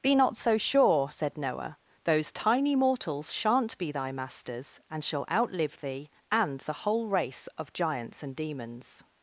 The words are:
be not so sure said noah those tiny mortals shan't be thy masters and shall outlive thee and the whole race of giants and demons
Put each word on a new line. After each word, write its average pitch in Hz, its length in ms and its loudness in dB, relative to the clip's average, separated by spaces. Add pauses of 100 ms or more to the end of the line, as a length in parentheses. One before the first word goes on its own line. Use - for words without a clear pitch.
be 269 140 4
not 262 200 4
so 226 220 2
sure 190 540 4
said - 260 -4
noah 131 400 -6 (280)
those 156 260 2
tiny 277 440 2
mortals 254 580 0
shan't 226 440 2
be 156 140 -4
thy 135 200 -4
masters 131 680 -8 (100)
and 156 140 -6
shall 143 260 -2
outlive 175 520 0
thee 139 280 -6 (220)
and 160 300 2
the 151 120 -4
whole 226 340 -2
race 175 400 0 (100)
of - 160 -8
giants 143 500 -2
and 135 120 -6
demons 127 680 -8 (200)